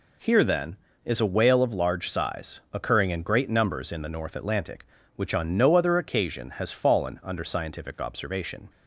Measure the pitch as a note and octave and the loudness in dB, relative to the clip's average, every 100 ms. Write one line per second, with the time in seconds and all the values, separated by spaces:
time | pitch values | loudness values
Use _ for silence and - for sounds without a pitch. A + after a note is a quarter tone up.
0 | _ _ - A3+ A2+ D#2 D2+ G2 _ _ | _ _ 4 4 4 2 -2 -10 _ _
1 | - A2+ G#2 F#2+ A#2+ B2+ B2+ G2+ F2 F2+ | -2 0 2 4 6 6 2 2 0 0
2 | - F#2 B1+ G1+ - - _ G#2 - A2 | -2 -2 -4 -6 -10 -12 _ -8 2 2
3 | F#2+ E2+ E2+ A2+ C3+ A2+ G#2+ C#2+ - E2 | 2 -2 0 0 2 0 0 -2 -6 -6
4 | D#2 D#2+ D#2+ - F#2+ G#2+ F2 - - _ | -6 -6 -6 -6 -2 -2 -4 -12 -18 _
5 | _ - G2 F2+ E2 F#2+ C3 F3 E3+ F3 | _ -8 -2 -2 0 4 6 6 4 0
6 | - A#2+ F2+ C#2 B1 - F#2 - C#3+ G#2+ | 0 -2 -2 -4 -10 -6 -6 0 2 2
7 | C2+ - F#2 F2 E2 F2 D#2+ D#2+ D2+ - | 0 -8 -8 -6 -2 -4 -4 -8 -10 -8
8 | A#1 - C#2+ F#2+ F2 - - _ | -8 -8 -6 -6 -6 -10 -16 _